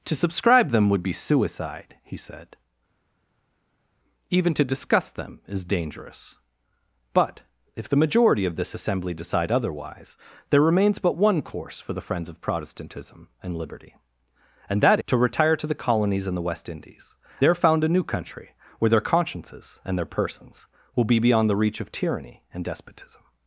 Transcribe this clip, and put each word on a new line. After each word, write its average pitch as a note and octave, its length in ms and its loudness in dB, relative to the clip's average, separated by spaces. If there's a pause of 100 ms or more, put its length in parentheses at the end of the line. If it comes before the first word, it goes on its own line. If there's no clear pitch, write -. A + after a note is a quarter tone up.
"To D#3+ 100 0
subscribe A3 540 4
them G#2+ 200 4
would G2 140 2
be F#2 100 -2
suicide," E2+ 880 -2
he - 140 -10
said: - 400 -12 (1700)
"even F3 240 2
to C#3+ 100 2
discuss - 460 0
them - 380 -12
is F#2+ 180 -6
dangerous; - 720 -6 (760)
but, - 260 2 (340)
if - 140 -8
the C#3 80 2
majority D#3 480 4
of F2 100 0
this F2 200 -4
assembly F#2 400 -4
decide F2 360 -2
otherwise, D#2 640 -6 (360)
there C#3+ 100 6
remains F#3+ 380 4
but D#3+ 180 0
one F#3+ 240 2
course - 400 -10
for F#2 140 -6
the F2 80 -4
friends E2+ 260 -6
of E2 140 -16
Protestantism D#2+ 880 -8 (120)
and F2+ 160 -6
liberty, - 380 -10 (760)
and G2+ 140 2
that G3+ 220 6
to C3 100 2
retire D#3 400 2
to D#3 120 -8
the D3 140 -6
colonies G2+ 460 0
in F2+ 80 -2
the E2+ 100 -4
West E2 220 -4
Indies, - 480 -14 (260)
there D#3+ 140 4
found D#3+ 280 2
a D#3+ 60 0
new F3 140 2
country, - 480 -8 (280)
where A2+ 120 2
their G#2+ 100 6
consciences - 840 -4
and F#2 100 -2
their F2 80 -2
persons - 640 -6 (280)
will A#2+ 100 2
be A2+ 140 2
beyond A2+ 300 4
the G2+ 80 2
reach G#2+ 240 0
of G#2 100 -8
tyranny A#2+ 640 -6
and F2+ 100 -8
despotism." - 600 -12 (240)